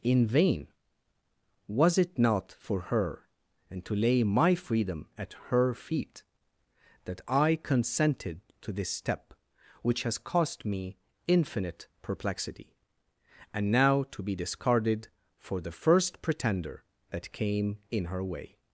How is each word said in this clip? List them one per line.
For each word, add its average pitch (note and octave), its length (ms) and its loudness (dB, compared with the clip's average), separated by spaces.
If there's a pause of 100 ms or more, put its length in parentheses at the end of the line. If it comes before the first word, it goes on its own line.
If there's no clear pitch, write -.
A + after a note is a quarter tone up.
In B2 220 4
vain! A2+ 420 2 (1000)
Was D3 300 2
it F3+ 200 0
not A2+ 420 2
for F#2+ 220 -2
her F#2+ 480 -2 (400)
and F#2 160 -10
to A2 100 -2
lay A#2+ 280 2
my B2 320 4
freedom G2+ 520 -2 (100)
at G2 160 -8 (160)
her B2 240 2
feet, - 500 -6 (800)
that F#2 220 -8
I D3+ 280 2
consented C3 880 0 (200)
to G#2+ 100 -8
this F#2+ 180 -4
step - 440 -6 (480)
which A#2+ 220 -2
has A#2 140 -2
cost - 480 -4
me F#2+ 320 -6 (300)
infinite B2 600 0 (140)
perplexity, - 760 -8 (760)
and G2+ 180 0
now C3+ 400 4
to - 100 -10
be G2 140 -2
discarded A2 720 0 (300)
for F#2 240 -6
the E2 100 -8
first - 520 2
pretender F#2 640 -2 (260)
that - 220 -8
came G#2 460 -2 (140)
in G2+ 140 -2
her F#2 200 -4
way! D#2+ 340 -8 (180)